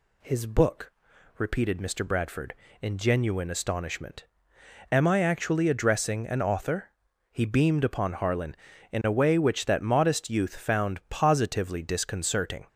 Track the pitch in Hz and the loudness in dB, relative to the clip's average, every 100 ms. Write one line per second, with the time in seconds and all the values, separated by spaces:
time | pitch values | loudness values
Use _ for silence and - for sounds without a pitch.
0 | _ _ - 123 113 110 165 - - _ | _ _ -4 -4 0 2 2 0 -18 _
1 | _ _ - _ 107 - 110 92 95 - | _ _ -20 _ -2 0 0 -2 -4 -4
2 | 92 95 85 - 65 - - _ 107 98 | -2 0 -2 -6 -10 -14 -20 _ -6 0
3 | 113 123 117 95 87 87 - 87 85 - | 2 2 2 -2 -4 -4 -4 -4 -4 -8
4 | - - _ _ _ _ - - - 131 | -12 -16 _ _ _ _ -20 -20 0 2
5 | 160 196 170 170 - 160 165 131 113 107 | 4 2 2 -2 0 2 2 2 2 2
6 | - 107 113 127 98 98 - 175 - _ | 0 -4 -4 -2 0 0 -2 -6 -8 _
7 | _ _ _ - 110 123 156 156 131 - | _ _ _ -4 0 4 4 2 0 0
8 | 98 87 95 90 82 - - - - 110 | -4 -2 -2 -2 -4 -12 -20 -20 -6 -2
9 | 110 107 147 165 143 - - 92 104 127 | 0 2 4 4 2 0 0 0 2 2
10 | 160 147 - 110 95 - - 107 104 92 | 2 0 -2 -2 -2 -4 -2 0 0 -6
11 | _ - 151 151 113 - 90 87 82 90 | _ 2 4 4 0 -2 -4 -6 -4 -4
12 | - 95 85 107 - 57 - | -4 -4 -2 -2 -4 -8 -12